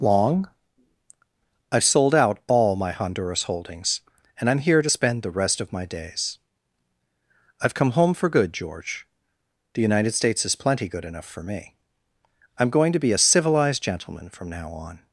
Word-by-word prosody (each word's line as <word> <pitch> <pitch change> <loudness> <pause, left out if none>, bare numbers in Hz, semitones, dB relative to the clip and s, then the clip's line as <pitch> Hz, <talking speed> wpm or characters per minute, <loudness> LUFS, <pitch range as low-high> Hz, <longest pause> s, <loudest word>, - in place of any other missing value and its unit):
"Long? 130 - +2 1.2
I've - - +2
sold 140 +1 +5
out 105 -9 +3
all 115 -6 +3
my 95 -2 -4
Honduras 90 0 -4
holdings, 85 +1 -4 0.4
and 115 - 0
I'm 130 - +2
here 155 +2 +3
to 150 - -3
spend 120 -5 +1
the 95 -1 -7
rest 95 0 +1
of - - -9
my 90 -1 -7
days. 85 -2 -7 1.2
I've - - -1
come 135 -2 +1
home 170 +5 +3
for 180 +1 -1
good, 90 - +1
George. - - -9 0.7
The 115 - -2
United 110 +1 +1
States 115 -1 +1
is - - +1
plenty 135 -6 -2
good 85 -1 -10
enough 85 -2 -13
for - - -15
me. 100 0 -11 0.8
I'm 125 0 +2
going 155 +5 +3
to 175 - 0
be 125 -5 +1
a 100 - 0
civilized 155 -6 +4
gentleman 95 -5 -8
from 90 - -15
now 85 -2 -11
on." 80 +1 -15
105 Hz, 170 wpm, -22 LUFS, 90-140 Hz, 1.2 s, sold